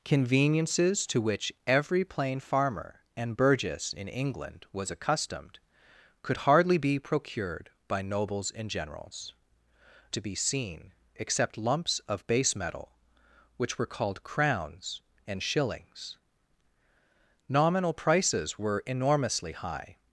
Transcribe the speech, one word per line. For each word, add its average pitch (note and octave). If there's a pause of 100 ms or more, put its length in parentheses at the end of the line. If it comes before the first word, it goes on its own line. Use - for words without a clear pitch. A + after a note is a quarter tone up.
Conveniences D3+
to B2+
which G#2+ (140)
every D3
plain C3+
farmer C3+ (140)
and A#2
burgess B2+
in G2
England A2+
was F#2+
accustomed F2 (640)
could -
hardly F3
be C#3
procured G#2 (180)
by G2
nobles G2+
and A2
generals. - (760)
To A2
be G2+
seen G2 (220)
except -
lumps B2+
of G2+
base B2+
metal - (640)
which -
were A#2
called -
crowns G2+ (260)
and F#2+
shillings. - (1300)
Nominal E3
prices D#3
were G#2
enormously B2+
high. - (160)